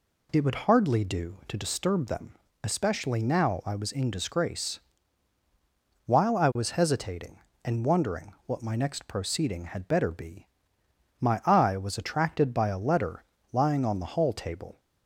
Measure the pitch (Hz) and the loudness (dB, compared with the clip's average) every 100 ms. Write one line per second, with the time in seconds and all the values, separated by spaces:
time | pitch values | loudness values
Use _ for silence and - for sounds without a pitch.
0 | _ _ _ 156 139 - - 240 180 117 | _ _ _ 2 2 0 4 4 6 2
1 | 98 92 85 95 - 104 - - 180 196 | 0 -2 -4 -10 -10 -6 -6 -2 0 0
2 | 117 - - - _ _ 107 - 196 208 | -2 -6 -6 -20 _ _ -6 -2 -2 0
3 | 135 117 113 175 147 92 - 104 107 139 | -2 0 2 4 2 0 -4 -4 -4 -2
4 | 127 98 - 170 147 - - - _ _ | -2 -2 -4 -2 -2 -4 -8 -10 _ _
5 | _ _ _ _ _ _ _ _ _ _ | _ _ _ _ _ _ _ _ _ _
6 | - 123 214 220 147 120 113 - 170 135 | 2 4 4 4 2 2 -2 0 2 2
7 | - 87 - - _ _ - 117 120 180 | -4 -10 -12 -16 _ _ -4 -2 2 2
8 | 123 80 95 - - 120 113 113 139 - | 2 -4 -10 -18 -8 -6 -4 -2 -2 -4
9 | - 101 95 - 147 87 85 98 92 170 | -8 -6 -4 -2 -2 -4 -8 -10 0 0
10 | 110 80 82 95 - _ _ _ _ _ | 0 -4 -14 -16 -20 _ _ _ _ _
11 | _ _ 127 110 - 196 113 95 98 - | _ _ 2 2 6 6 6 2 -4 -6
12 | - 151 160 - 139 120 107 95 113 170 | -4 -2 -2 2 2 2 0 0 0 0
13 | 90 87 _ _ _ 120 147 143 120 98 | 0 -6 _ _ _ 2 2 2 0 0
14 | 87 - 156 - 87 85 - - _ _ | -2 0 0 -2 -8 -8 -12 -16 _ _